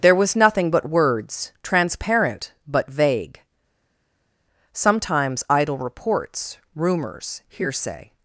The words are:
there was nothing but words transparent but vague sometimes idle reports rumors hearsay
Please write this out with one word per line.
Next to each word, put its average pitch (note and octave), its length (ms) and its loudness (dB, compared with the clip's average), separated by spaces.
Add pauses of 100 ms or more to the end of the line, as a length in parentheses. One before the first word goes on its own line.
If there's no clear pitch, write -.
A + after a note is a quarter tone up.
there F3+ 140 8
was G3 200 0
nothing G#3+ 360 4
but D#3+ 180 0
words C3+ 720 0
transparent F3+ 920 0 (160)
but C#3 180 0
vague C3+ 540 -2 (1300)
sometimes D3+ 760 0
idle C#3+ 280 2
reports - 840 -6 (140)
rumors D#3+ 760 -4
hearsay - 640 -8 (140)